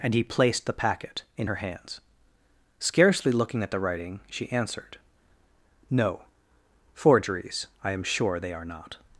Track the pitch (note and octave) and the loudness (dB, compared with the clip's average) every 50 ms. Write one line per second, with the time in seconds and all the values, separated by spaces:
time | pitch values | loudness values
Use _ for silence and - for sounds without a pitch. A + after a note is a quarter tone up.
0 | - B2 A2 A#2 A2+ - - - C3 B2 A2+ - - - - - - A2 F#2 - | -2 2 2 2 0 0 2 4 4 4 4 0 -4 -4 -4 0 0 0 0 -2
1 | - - - - - _ _ - A2 G2+ G2+ - G2+ F#2 F2 - - - - - | -8 -12 -12 -14 -14 _ _ -6 -4 -4 -4 -4 -4 -8 -8 -10 -12 -16 -16 -16
2 | _ _ _ _ _ _ _ _ _ _ _ _ _ _ _ _ - - - D#3+ | _ _ _ _ _ _ _ _ _ _ _ _ _ _ _ _ -8 0 4 6
3 | F3 G3 F3+ - - C#3 A#2+ A#2 A#2 - - A#2 G#2 - - G2 F#2+ F#2 F2 E2+ | 6 6 6 4 0 2 2 2 0 0 0 -4 -2 -2 -2 -2 -2 -2 -2 -4
4 | F2 F2+ F#2 G2 - - - - A2+ - B2 B2 A2+ - - - - - - - | -6 -10 -10 -12 -14 -14 -10 -10 -8 -4 -2 -2 -2 -2 -6 -12 -14 -16 -20 -20
5 | _ _ _ _ _ _ _ _ _ _ _ _ _ _ _ _ _ _ C3 B2+ | _ _ _ _ _ _ _ _ _ _ _ _ _ _ _ _ _ _ 2 2
6 | A2+ G2 E2+ - - _ _ _ _ _ _ _ _ _ _ _ _ _ _ - | 2 2 -2 -4 -14 _ _ _ _ _ _ _ _ _ _ _ _ _ _ 4
7 | - D#3+ C3+ A2 F#2+ - F#2+ F2+ - - - - - - _ _ - G2 G2 F#2+ | 6 8 8 8 6 0 -4 -4 -6 -8 -10 -10 -10 -12 _ _ -4 -4 -4 -2
8 | F#2 - - - B2 G2+ F2 F2 F#2 F2+ F2 E2 E2 E2+ E2 D#2 - - - - | -4 -4 -2 0 0 0 0 -2 -4 -6 -8 -8 -10 -10 -12 -14 -14 -16 -18 -18
9 | _ _ - | _ _ -20